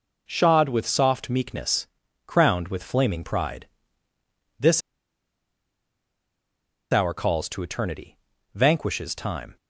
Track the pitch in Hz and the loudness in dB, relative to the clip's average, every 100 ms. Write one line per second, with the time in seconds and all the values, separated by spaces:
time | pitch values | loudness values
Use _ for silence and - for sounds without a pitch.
0 | _ _ _ - 175 160 147 120 - - | _ _ _ 2 4 6 4 0 -2 2
1 | 131 131 - 127 123 113 110 - - _ | 2 0 -2 -4 -4 -6 -4 -6 -6 _
2 | _ _ - - 147 90 85 92 - 127 | _ _ 0 4 4 2 -2 -6 -2 0
3 | 131 82 82 95 73 58 - _ _ _ | 0 -2 -4 -4 -4 -8 -16 _ _ _
4 | _ _ _ _ _ _ 139 165 _ _ | _ _ _ _ _ _ 2 2 _ _
5 | _ _ _ _ _ _ _ _ _ _ | _ _ _ _ _ _ _ _ _ _
6 | _ _ _ _ _ _ _ _ _ 113 | _ _ _ _ _ _ _ _ _ 0
7 | 90 85 101 82 - - 85 - 101 71 | 0 -2 -2 -2 -4 -8 -8 -6 -6 -6
8 | - _ _ _ _ 101 131 160 101 - | -12 _ _ _ _ 2 2 2 -2 -4
9 | 76 - 107 80 58 - | -8 -6 -6 -6 -8 -20